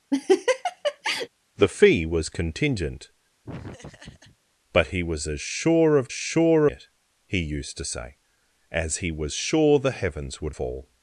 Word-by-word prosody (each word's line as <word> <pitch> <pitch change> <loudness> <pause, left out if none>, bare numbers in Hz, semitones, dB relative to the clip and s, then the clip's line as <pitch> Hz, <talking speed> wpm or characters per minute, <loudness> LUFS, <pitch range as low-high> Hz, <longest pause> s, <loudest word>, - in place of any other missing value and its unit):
The - - +5
fee 195 - +6
was 80 0 -2
contingent, 85 - -4 1.6
but - - +5
he 90 -2 -3
was 80 -3 -5
as 75 -2 -6
sure 160 - +3
of 135 -1 +1
sure 160 -2 +3
it, - - -3 0.4
he - - -1
used 75 -4 -6
to - - -9
say, 65 +2 -7 0.6
as 80 -2 -1
he 85 -4 -4
was 75 -2 -6
sure 150 -2 +4
the 135 -2 0
heavens 75 - -7
would - - -8
fall. 60 +1 -9
85 Hz, 130 wpm, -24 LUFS, -, 1.6 s, fee